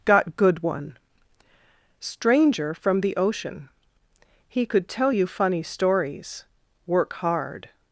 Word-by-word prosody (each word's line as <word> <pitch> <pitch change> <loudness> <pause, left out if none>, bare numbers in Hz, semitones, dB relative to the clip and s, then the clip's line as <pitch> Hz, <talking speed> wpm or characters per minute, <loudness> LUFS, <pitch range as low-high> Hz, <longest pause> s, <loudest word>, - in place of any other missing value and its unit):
"Got 200 -6 +5
good 180 -4 +3
one. 145 -5 -5 1.0
Stranger 235 - +2
from 190 +3 0
the 195 0 -1
ocean. 195 +4 -3 0.8
He 250 -1 -2
could 200 -5 0
tell 265 +1 0
you 195 -6 +2
funny 185 -3 -1
stories, 185 -5 -2 0.4
work 180 0 0
hard." 170 -2 -4
185 Hz, 115 wpm, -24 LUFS, 170-205 Hz, 1.0 s, Got